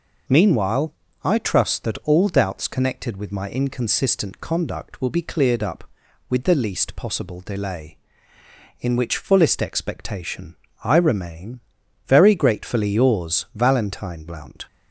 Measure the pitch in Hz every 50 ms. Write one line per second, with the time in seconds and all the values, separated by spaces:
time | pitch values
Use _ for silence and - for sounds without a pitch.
0 | _ _ _ _ _ _ 127 151 202 214 147 110 98 95 110 131 151 156 _ _
1 | _ _ _ _ - 143 202 233 _ - - 135 110 - - - - 117 104 -
2 | _ - 151 165 196 202 - 143 107 95 - - - - - 131 127 131 - _
3 | - 127 98 95 104 87 101 95 98 98 - 131 139 135 - - 120 107 - -
4 | 139 127 - - - 98 - _ - - 165 175 175 117 90 78 - _ - -
5 | 131 127 123 170 165 - - 160 139 127 120 110 107 92 76 - - - - _
6 | _ _ _ _ _ _ 127 127 - - 175 147 113 104 101 - - - - -
7 | - 110 - - 101 - 87 87 92 - 101 98 101 98 92 82 78 78 - _
8 | _ _ _ _ _ _ _ _ _ - - - - - _ _ - 123 123 120
9 | 123 - - - - - 190 196 175 - - - 110 85 - - - - 92 -
10 | - - 107 92 85 - - - 80 82 80 _ _ _ _ _ - 101 131 170
11 | 180 156 113 98 87 85 82 82 87 107 127 123 _ _ _ _ _ _ _ _
12 | _ - 131 143 180 214 208 - - 123 107 104 - - - 113 104 104 101 110
13 | 127 131 117 92 85 82 - - - _ _ 101 120 131 139 123 107 101 - -
14 | 107 92 85 80 78 80 85 80 76 - - - - _ _ _ _ _